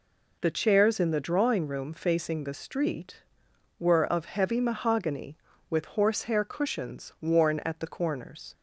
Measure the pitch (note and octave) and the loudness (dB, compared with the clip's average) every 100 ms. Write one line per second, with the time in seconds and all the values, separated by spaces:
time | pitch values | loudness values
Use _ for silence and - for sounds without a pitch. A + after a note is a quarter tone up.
0 | _ _ _ _ E3+ - A3 G3 G#3+ G#3+ | _ _ _ _ -2 0 4 6 6 4
1 | E3+ D#3 C#3+ F3 A#3+ G#3+ D3+ C#3 C3+ D#3+ | 0 0 0 2 2 2 0 -4 -6 -4
2 | F3+ E3+ - D#3+ C#3 C#3+ - C4 D4 A#2 | 0 0 -2 -4 -4 -8 -8 -2 -2 -2
3 | F3+ - _ _ _ _ _ _ F3 E3 | -10 -20 _ _ _ _ _ _ 2 2
4 | - E3+ - G3+ F#3+ A#3 A#3+ A3 A#3 A3+ | 2 -2 -2 -2 0 0 0 0 0 0
5 | E3 C#3+ D3 D3+ _ _ _ D#3+ - - | 0 -4 -8 -16 _ _ _ -4 -2 0
6 | G#3 G#3+ - G#3+ G3+ - C#4+ - B2 B2 | 2 0 -2 -2 -2 -4 -4 -4 -6 -10
7 | - _ D#3+ E3 D#3 D#3 - D#3 D#3+ - | -16 _ 2 4 4 0 -4 -6 -8 -4
8 | E3+ C#3 B2 D3 - - | -2 -2 -8 -16 -20 -20